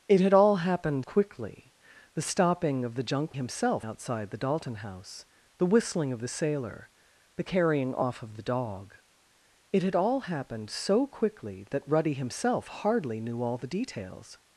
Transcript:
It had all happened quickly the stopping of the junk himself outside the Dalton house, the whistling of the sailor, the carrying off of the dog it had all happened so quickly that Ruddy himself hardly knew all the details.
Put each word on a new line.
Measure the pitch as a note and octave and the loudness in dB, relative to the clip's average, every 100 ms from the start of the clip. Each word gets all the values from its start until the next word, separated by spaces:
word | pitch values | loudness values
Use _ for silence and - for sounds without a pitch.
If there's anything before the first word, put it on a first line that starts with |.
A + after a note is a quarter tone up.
| - | 6
It | G3 | 6
had | F#3+ | 8
all | F#3+ G#3 G3+ | 8 8 6
happened | F3 F3+ D#3 C#3 | 2 0 0 -2
quickly | B2+ G3+ G3+ - G#2+ - - _ - - - | 2 0 0 -4 -12 -12 -20 _ -20 -20 -10
the | - | -6
stopping | - - F3 F3 D#3+ C3+ | -4 2 4 4 0 0
of | A#2+ | -2
the | A#2 | -4
junk | A#2+ C#3 D#3 | -2 -2 -2
himself | C#3 B2 - B3 D3 | -6 -8 -2 -2 -2
outside | A2 G#2+ - A2+ G#2 | -4 -10 -6 -6 -6
the | G#2+ | -6
Dalton | C3+ D#3 C3+ G#2+ | -2 -2 -4 -10
house, | G#2+ F#2 - - - _ _ _ | -10 -12 -16 -20 -20 _ _ _
the | F3+ | 4
whistling | A3+ - F3+ C#3 | 4 4 -2 -2
of | B2 | -2
the | A#2+ | -6
sailor, | - D3+ D3 A2+ - - _ _ _ _ | -2 -2 -2 -6 -10 -18 _ _ _ _
the | - | -10
carrying | - F#3 E3 D3 C3 | -2 2 4 4 0
off | - B2+ - | 0 -2 -2
of | A#2 | -12
the | G#2+ | -8
dog | G#2+ B2 A#2 F#2+ G2 - _ _ _ _ _ _ _ | -2 -2 -2 -8 -14 -20 _ _ _ _ _ _ _
it | G3 | 0
had | F#3 | 2
all | F#3 G3+ C4+ | 2 2 0
happened | - D#3 B2+ A2+ G#2+ | -2 -6 -4 -8 -8
so | - - G#3 C#4 | -6 2 2 2
quickly | - G#3+ - G#2+ F#2+ G2 | 0 -2 -2 -12 -10 -6
that | C#3 - | -6 0
Ruddy | D#3 D#3 | 2 2
himself | C3+ B2+ - A#3+ G3 - | -2 -6 -2 0 -2 -4
hardly | - G3+ A#3 C#3+ A2 | -4 0 0 -2 -4
knew | A2+ A#2 | -4 -4
all | A#2+ A#2+ | -2 -4
the | C3 | -4
details. | F3+ B3+ - F#2 F2 - - _ | -6 -6 -8 -10 -14 -18 -20 _